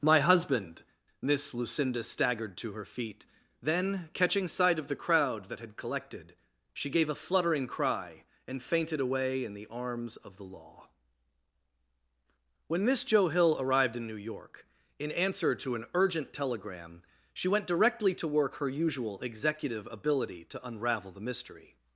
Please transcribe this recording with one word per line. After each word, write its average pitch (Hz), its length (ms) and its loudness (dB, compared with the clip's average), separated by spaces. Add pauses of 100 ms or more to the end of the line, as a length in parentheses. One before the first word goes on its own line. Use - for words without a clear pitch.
"My 156 180 6
husband" 139 640 2 (400)
Miss 139 320 0
Lucinda 123 480 0
staggered 113 560 0
to 110 140 -4
her 101 140 -8
feet, - 420 -8 (340)
then, 180 520 -2
catching 185 340 2
sight 175 320 2
of 139 80 -8
the 139 80 0
crowd 135 500 0
that 101 140 -8
had 113 180 -12
collected, 117 560 -6 (400)
she - 160 -4
gave 151 180 2
a 147 80 -2
fluttering 165 520 0
cry 101 560 -2 (240)
and 127 160 -6
fainted 160 360 0
away 131 460 0
in 104 80 -6
the 101 140 -10
arms 120 500 -6
of 95 200 -16
the 101 60 -12
law. 87 460 -16 (1800)
When 175 180 0
Miss 247 200 4
Joe 208 240 6
Hill 165 320 6
arrived 131 360 4
in 117 120 -4
New 110 80 -8
York, 101 500 -10 (320)
in 151 140 -6
answer 175 420 0
to 123 220 -2
an 113 180 -6
urgent 170 400 2
telegram, 92 720 -6 (280)
she - 160 -4
went 190 200 0
directly 190 480 2
to - 120 -2
work 147 280 2
her 139 140 -2
usual 131 520 -2
executive 117 680 -4
ability 110 540 -2
to 127 220 -10
unravel 110 440 -2
the 95 100 -12
mystery. 90 540 -6 (200)